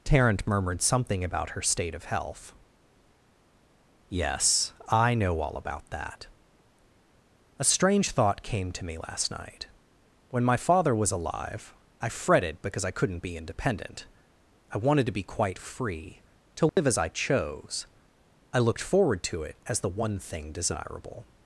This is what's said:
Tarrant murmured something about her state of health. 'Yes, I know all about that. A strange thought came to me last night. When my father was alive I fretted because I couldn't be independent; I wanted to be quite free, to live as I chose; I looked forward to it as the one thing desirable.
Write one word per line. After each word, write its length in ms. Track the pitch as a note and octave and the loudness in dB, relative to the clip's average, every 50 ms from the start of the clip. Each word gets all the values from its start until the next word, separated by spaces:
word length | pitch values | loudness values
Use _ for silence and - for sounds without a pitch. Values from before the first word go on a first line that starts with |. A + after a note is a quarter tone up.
| _ | _
Tarrant 420 | - D3 C3+ B2+ A#2 G2+ F#2+ - | 6 6 6 6 6 4 2 0
murmured 340 | G#2+ G2+ G2+ F#2+ F2+ F2+ E2 | 0 0 2 2 0 -2 0
something 420 | - - C3 B2+ B2+ - G#2 F#2 F2+ | 2 2 2 2 2 0 -2 -2 -2
about 280 | F2 F2 D#2+ D#2+ - | -2 -2 -4 -4 -4
her 100 | - - | -6 -2
state 340 | - - - - F2+ E2 - | 0 0 0 0 -2 -4 -6
of 100 | - - | -10 -6
health. 480 | - A2+ E2+ D2+ D2 - - - - - - - _ _ _ _ _ _ _ _ _ _ _ _ _ _ _ _ _ _ _ _ _ _ _ _ _ _ _ _ _ | -4 -4 -4 -4 -6 -12 -14 -18 -20 -20 -20 -20 _ _ _ _ _ _ _ _ _ _ _ _ _ _ _ _ _ _ _ _ _ _ _ _ _ _ _ _ _
'Yes, 640 | - F2 D2+ C#2 C2+ - - - - - - - - - - - | -2 -2 0 0 0 0 2 2 2 2 0 -2 -6 -18 -2 2
I 240 | A#2 A2+ A#2 A#2+ A#2+ | 4 4 4 4 4
know 260 | A#2 G2+ F2+ E2+ D#2+ | 2 2 2 2 0
all 160 | D2+ - - | -2 -4 -6
about 320 | C#2 - - C#2+ D2+ - _ | -8 -8 -8 -8 -8 -10 _
that. 380 | - D#2 - - - _ - - - _ _ _ _ _ _ _ _ _ _ _ _ _ _ _ _ _ _ _ _ _ _ _ _ - | -10 -8 -8 -10 -10 _ -18 -20 -20 _ _ _ _ _ _ _ _ _ _ _ _ _ _ _ _ _ _ _ _ _ _ _ _ 0
A 40 | C#3 | 2
strange 480 | - - - F3 F#3+ G3+ G3+ F#3 - | 2 4 4 4 4 4 4 2 2
thought 320 | - - A2+ G2+ G2 - - | 2 4 4 4 2 0 -4
came 280 | - - G2+ F#2 F2+ | -4 -2 -2 -2 -4
to 140 | F2 - F#2 | -6 -6 -8
me 120 | E2+ D#2+ | -8 -8
last 340 | D#2+ - - - - - - | -8 -10 -8 -4 -4 -4 -4
night. 360 | - - E2+ - - - - - - _ _ _ _ _ _ _ _ _ _ _ | -4 -8 -10 -12 -14 -16 -18 -18 -18 _ _ _ _ _ _ _ _ _ _ _
When 140 | - B2 A#2+ | -2 2 4
my 140 | B2 B2 | 4 2
father 380 | A#2+ - - F3 F#3 E3+ D3+ A#2+ | 2 4 4 4 6 6 4 4
was 160 | G#2+ G#2+ - | 4 2 2
alive 640 | G2 F2 E2+ D2+ - - - - - A2 - - - _ _ _ _ _ - | 0 -2 -4 -4 -4 -6 -6 -8 -10 -10 -12 -16 -20 _ _ _ _ _ -6
I 60 | A2+ | -6
fretted 540 | - - - - F3 C#3+ F#2+ D#2+ D#2 - - | -6 -4 4 4 4 4 4 0 -6 -6 -8
because 200 | G2+ - G#2 F#2+ | -6 -4 -2 -4
I 80 | F#2 | -4
couldn't 280 | - - D3 G#2 F2+ E2+ | 0 0 -2 -2 -2 -6
be 180 | - - F2 | -6 -6 -8
independent; 720 | E2 D#2+ D#2+ - - - C#3+ A2+ E2+ - - - - - - _ _ _ _ _ _ _ _ _ _ _ _ | -8 -10 -10 -10 -2 -2 -2 -2 -2 -6 -10 -12 -14 -16 -18 _ _ _ _ _ _ _ _ _ _ _ _
I 80 | - G#2 | -6 0
wanted 260 | G#2+ C#3 D3+ D3 B2 | 2 4 4 4 2
to 60 | G2 | 2
be 100 | F2+ G#2 | -2 -4
quite 380 | F#2+ - - - A2 G2 F2+ - | -6 -6 -2 0 0 0 -2 -8
free, 640 | - - - - B2+ A2 F2 D#2 D#2+ F2 - - _ _ _ _ _ _ _ | -14 -14 -8 -6 -6 -4 -4 -6 -10 -14 -18 -20 _ _ _ _ _ _ _
to 100 | - E3+ | 2 2
live 220 | D#3 _ G3 D#3 | 4 _ 4 4
as 100 | C3+ G#2 | 4 2
I 120 | - E2 E2 | 2 0 -2
chose; 760 | - - - - C#3+ A2+ D#2+ D2 C#2+ - - - - - - - _ _ _ _ _ _ _ _ _ _ _ _ | -2 -4 0 0 2 0 0 -2 -6 -10 -10 -10 -8 -10 -10 -10 _ _ _ _ _ _ _ _ _ _ _ _
I 60 | - | 0
looked 240 | B2+ A#2+ A2+ G#2 - | 2 4 4 2 0
forward 400 | - - - F#3+ G3 D3 G#2+ F2 - | -2 2 4 4 6 4 2 0 -2
to 180 | - - E2 D2+ | -4 -4 -4 -6
it 160 | D2+ - _ _ | -8 -10 _ _
as 140 | - B2 - | -4 -4 -2
the 140 | - G2 F2+ | -2 -2 -2
one 220 | G#2+ A2+ A2 G#2 | 0 -2 -2 -2
thing 340 | F#2 - - - E2 D2+ D2+ | -4 -6 -8 -10 -8 -8 -8
desirable. 760 | D#2 E2+ - - E2 D2+ - - - - - - - - - _ _ _ _ | -6 -4 -2 -2 -2 -4 -6 -10 -12 -12 -12 -12 -14 -14 -16 _ _ _ _